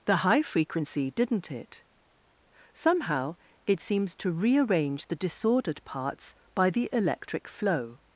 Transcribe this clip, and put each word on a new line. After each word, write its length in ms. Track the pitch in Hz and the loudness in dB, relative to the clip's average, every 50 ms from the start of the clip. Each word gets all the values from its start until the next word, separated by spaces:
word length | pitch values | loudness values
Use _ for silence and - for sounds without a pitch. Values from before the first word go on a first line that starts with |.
| _ | _
"The 120 | - 196 | 2 2
high 240 | 170 - 180 214 294 | 2 4 4 4 4
frequency 720 | 302 - - 175 156 - - 165 151 - - 151 135 135 | 2 0 0 0 0 0 -2 -4 -4 -2 -2 -2 -2 -2
didn't 400 | - - 240 - 240 202 - - | 0 0 0 2 0 -2 -2 -6
it. 320 | 143 117 - _ - - _ _ _ _ _ _ _ _ _ _ _ _ _ _ _ - - _ _ | -10 -10 -10 _ -18 -20 _ _ _ _ _ _ _ _ _ _ _ _ _ _ _ -20 -20 _ _
Somehow 640 | - - 320 359 359 262 165 156 135 131 143 170 _ _ _ _ _ _ | 0 2 2 2 2 0 0 0 0 -2 -4 -6 _ _ _ _ _ _
it 140 | - 202 170 | 0 0 0
seems 360 | - - 208 196 202 180 - | 0 0 0 0 0 -2 -6
to 140 | - - 190 | -4 -2 -2
rearrange 760 | 165 165 190 233 262 285 277 214 196 165 151 143 139 143 - | 0 2 2 4 4 4 4 4 2 2 2 0 -2 -6 -6
the 80 | - 160 | -8 -6
disordered 680 | - - 170 - - - 220 240 254 - 160 147 - _ | -4 -4 -4 -4 0 2 2 2 2 0 -2 -6 -6 _
parts 520 | - - 135 131 139 - - - - - _ _ _ _ | -10 -8 -4 -4 -4 -6 -6 -16 -18 -18 _ _ _ _
by 160 | - 185 185 | 2 2 2
the 200 | 170 233 240 - | 2 0 -2 0
electric 560 | - 240 202 156 - - - - - - _ | 0 0 0 0 -2 -2 -6 -8 -8 -8 _
flow." 540 | - - - 208 202 175 139 120 117 120 - _ _ _ | -10 -10 -4 0 0 0 0 -2 -6 -12 -18 _ _ _